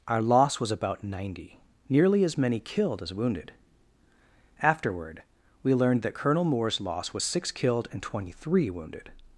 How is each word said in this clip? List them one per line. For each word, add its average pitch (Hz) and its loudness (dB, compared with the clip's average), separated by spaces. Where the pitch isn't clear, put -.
Our 113 0
loss 120 4
was 110 -2
about 98 -4
ninety, 95 -10
nearly 190 4
as 165 0
many 123 0
killed 143 -2
as 87 -8
wounded. 104 -4
Afterward 90 0
we 131 4
learned 123 4
that 110 -4
Colonel 151 0
Moore's 117 0
loss 90 -6
was - -4
six - -4
killed 120 0
and 101 -8
twenty 98 -6
three 160 2
wounded. 82 -10